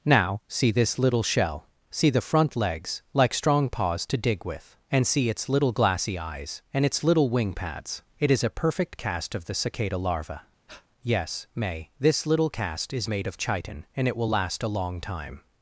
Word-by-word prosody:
Now, 105 -9 +5
see 125 -4 +2
this 115 0 +2
little 125 -3 +3
shell. - - 0 0.2
See 155 - +4
the 130 -3 +2
front 155 -3 +2
legs, 90 -6 -2
like 130 -3 +5
strong 145 -3 +3
paws 85 -6 -2
to - - 0
dig - - -1
with. - - -9 0.2
And 130 -2 +4
see 135 -6 +3
its 110 - -3
little 140 -1 +3
glassy 95 -2 +1
eyes, 80 -3 -8
and 140 +1 +3
its 140 - +1
little 155 -4 +5
wing 115 -5 0
pads! - - -7 0.2
It 145 - +2
is 135 -3 +4
a 115 - +2
perfect 165 - -2
cast - - -4
of - - -6
the - - -6
cicada 95 -2 -1
larva. 90 -4 -4 0.6
Yes, 110 -9 -2
May, 90 -8 -5
this 155 +2 +3
little 160 0 +3
cast 100 - -4
is 120 -5 -2
made 100 -3 -3
of - - -6
chitin, 75 - -4
and 130 -1 0
it 120 -2 0
will 115 -1 0
last 100 -2 -1
a 110 -2 -2
long 90 -3 -3
time. 85 -7 -9
115 Hz, 195 wpm, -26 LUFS, 95-135 Hz, 0.6 s, Now